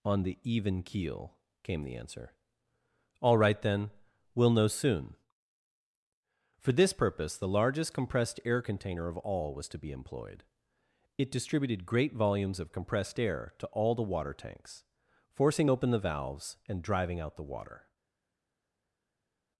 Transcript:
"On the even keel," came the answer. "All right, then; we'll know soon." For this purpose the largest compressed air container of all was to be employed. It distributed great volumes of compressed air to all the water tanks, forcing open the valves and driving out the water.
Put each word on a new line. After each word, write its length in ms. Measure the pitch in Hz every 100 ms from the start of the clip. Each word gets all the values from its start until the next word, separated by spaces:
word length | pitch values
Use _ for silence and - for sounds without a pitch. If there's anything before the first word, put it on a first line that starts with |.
"On 200 | 104 101
the 160 | 92 -
even 380 | 123 117 101 92
keel," 580 | 90 107 80 50 - _ _ _
came 220 | - 85
the 120 | 69
answer. 400 | 60 58 - 60 _ _ _ _ _ _ _ _ _
"All 160 | 127 113
right, 240 | 107 104
then; 300 | 107 101 104 - - _ _
we'll 160 | 120 120
know 180 | 117 107
soon." 480 | - 147 90 62 - _ _ _ _ _ _ _ _ _ _ _ _ _ _
For 140 | -
this 200 | 127 185
purpose 460 | - 107 - 76 -
the 100 | 95
largest 460 | 101 120 143 160
compressed 460 | - 127 127 117 -
air 200 | 120 120
container 440 | 120 101 98 87 85
of 120 | 85
all 340 | - 95 76
was 160 | 69 -
to 80 | -
be 140 | 76
employed. 520 | 67 - 64 52 50 _ _ _ _ _ _ _ -
It 120 | 135
distributed 540 | 127 - 156 139 104
great 280 | 87 117 147
volumes 460 | 117 104 101 98 95
of 120 | 78
compressed 480 | - - 107 98 -
air 340 | 113 73 58 _
to 80 | -
all 260 | 107 113
the 80 | 120
water 320 | 107 85 71
tanks, 520 | 69 53 50 - - _ _ _ _ _
forcing 400 | - 143 151 147
open 220 | 131 127
the 100 | 117
valves 560 | 98 73 67 69 - - -
and 160 | 95
driving 380 | 82 95 90 87
out 160 | 78 -
the 80 |
water. 460 | 71 62 50 - _ _ _ _ _ _ _ _ _ _ _ _ _ _ _ _ _